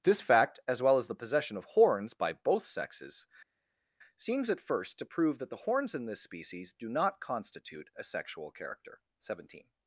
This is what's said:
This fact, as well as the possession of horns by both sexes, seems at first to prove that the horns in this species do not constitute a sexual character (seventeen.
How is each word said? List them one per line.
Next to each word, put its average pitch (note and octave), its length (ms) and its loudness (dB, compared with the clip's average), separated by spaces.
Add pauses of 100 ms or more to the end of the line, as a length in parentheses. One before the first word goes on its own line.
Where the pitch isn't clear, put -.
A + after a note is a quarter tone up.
This G3+ 160 6
fact, - 480 6
as B2+ 140 0
well C3 160 6
as B2 80 0
the A2 100 -6
possession A#2 420 -2
of - 80 -8
horns A#2 500 4
by E2 180 0
both F3+ 300 0
sexes, - 640 -6 (880)
seems A#3+ 340 -2
at F3 80 0
first - 400 -4
to - 60 -8
prove D#3 340 0
that C3 140 -10
the A2 120 -12
horns B3+ 300 -2
in B2+ 120 -6
this G#2+ 160 -6
species F2 520 -10
do A2+ 160 -10
not F3 320 -2
constitute - 760 -10
a - 80 -12
sexual D#2 460 -8
character - 520 -14 (180)
(seventeen. - 500 -14 (160)